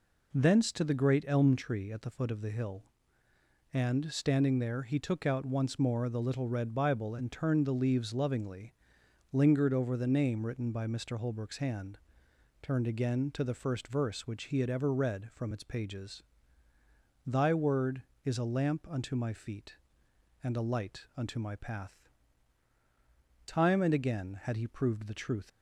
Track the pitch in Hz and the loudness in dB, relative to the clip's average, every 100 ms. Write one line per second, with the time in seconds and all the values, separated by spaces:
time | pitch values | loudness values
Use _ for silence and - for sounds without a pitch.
0 | _ _ _ 139 143 214 220 - 156 139 | _ _ _ 4 6 6 4 0 0 4
1 | 139 139 139 143 139 131 - 110 98 110 | 4 4 4 6 6 6 0 -4 -4 -8
2 | 120 - 120 107 107 107 110 95 - _ | -10 -4 -4 -2 -4 -4 -6 -8 -16 _
3 | _ _ _ _ _ _ _ 135 123 127 | _ _ _ _ _ _ _ -2 0 0
4 | 156 - - 135 139 131 117 120 120 143 | -2 -4 0 2 4 2 0 -4 -4 -4
5 | - 185 147 131 135 135 131 - 131 117 | -2 -2 0 -2 -2 -2 -2 0 0 2
6 | 123 120 120 131 123 120 117 117 143 123 | -2 -2 -2 -2 -2 -2 -2 0 0 0
7 | 110 117 123 - 160 156 139 127 131 127 | -2 -4 -6 -2 2 2 2 2 2 2
8 | 110 120 143 127 101 92 113 _ _ _ | 0 -2 0 -2 -4 -10 -16 _ _ _
9 | _ _ _ 131 147 143 143 131 123 123 | _ _ _ 6 8 8 4 2 0 0
10 | 123 139 139 110 113 - 117 113 113 113 | 2 4 4 2 -4 -2 -4 -2 -2 -4
11 | - 113 120 110 107 - 139 107 98 101 | -4 -4 -4 -6 -8 -4 -4 -4 -8 -14
12 | _ - _ _ _ _ - 131 117 113 | _ -20 _ _ _ _ -2 0 0 0
13 | 123 123 139 - 127 117 135 120 - 135 | 0 2 0 -2 -4 -2 -2 -2 -2 -2
14 | 131 - - 113 - 139 123 127 139 131 | -2 -4 -8 -10 -2 -2 0 0 0 2
15 | 131 98 110 - 117 107 - 120 104 98 | 0 -2 -8 -8 -6 -6 -6 -6 -6 -8
16 | 98 - _ _ _ _ _ _ _ _ | -12 -16 _ _ _ _ _ _ _ _
17 | _ _ - 131 147 165 151 135 131 131 | _ _ -2 2 2 4 2 2 0 -4
18 | - _ 139 120 117 123 143 156 - 143 | -12 _ -4 -2 -2 0 0 -2 -4 -6
19 | - 127 117 107 - 101 - - _ _ | -2 -2 -2 -6 -10 -12 -14 -20 _ _
20 | _ _ _ _ 127 117 117 120 98 - | _ _ _ _ -4 -2 -2 -2 -4 -12
21 | - - 117 117 107 101 - 110 92 - | -14 -8 -6 -4 -6 -6 -8 -8 -10 -16
22 | _ _ _ _ _ _ _ _ _ _ | _ _ _ _ _ _ _ _ _ _
23 | _ _ _ _ - 160 170 190 175 151 | _ _ _ _ -6 2 4 4 4 2
24 | 127 110 92 98 - 110 117 - 127 107 | 0 -2 -6 -8 -4 -4 -4 0 0 0
25 | 107 110 - 113 - _ | -6 -10 -4 -4 -6 _